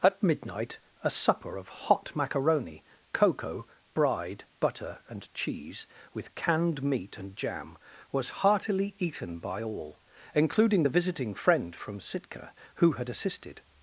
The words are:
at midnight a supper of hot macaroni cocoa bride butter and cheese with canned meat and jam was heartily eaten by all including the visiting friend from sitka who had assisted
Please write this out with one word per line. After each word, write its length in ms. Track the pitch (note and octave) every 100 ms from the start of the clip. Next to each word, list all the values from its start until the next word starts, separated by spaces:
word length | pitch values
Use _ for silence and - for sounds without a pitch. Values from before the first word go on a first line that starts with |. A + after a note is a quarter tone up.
at 200 | G3 -
midnight 560 | F#3+ D#3 F#2+ F2+ A2+ - _ _
a 80 | D3+
supper 460 | - - - - F#2+
of 120 | F#2
hot 460 | - - G3+ -
macaroni 680 | D3+ C3+ C#3+ C#3 D#3 F2+ D#2 _ - _
cocoa 540 | - G3+ C#3 F2 F2+ - - _
bride 520 | - D3 G2+ F2 G#2 - _
butter 420 | C#3+ - E2+ - -
and 240 | G#2+ -
cheese 500 | - - F#2+ D2+ G2+ - - -
with 220 | A2 -
canned 480 | - - D#3+ E3+ C#3+
meat 380 | C#3 B2+ F#2+ -
and 160 | G2
jam 420 | F#2+ B2 F2 D#2 E2 - - -
was 300 | C3+ B2 -
heartily 540 | G3 G#3 - G3 G3+ -
eaten 400 | F3 - F2 E2+
by 240 | F#2 G2
all 380 | A2+ G2+ D2+ D2+ _ - -
including 520 | D3+ D3+ - A3 G3
the 60 | C#3+
visiting 460 | E3 F3 E3 A2+
friend 400 | G2 - D#3+ F2
from 240 | - - G2+
sitka 560 | - F3+ - - - - - -
who 160 | F3
had 160 | A#2+ B2
assisted 520 | A2+ F#3+ - E2+ - _ _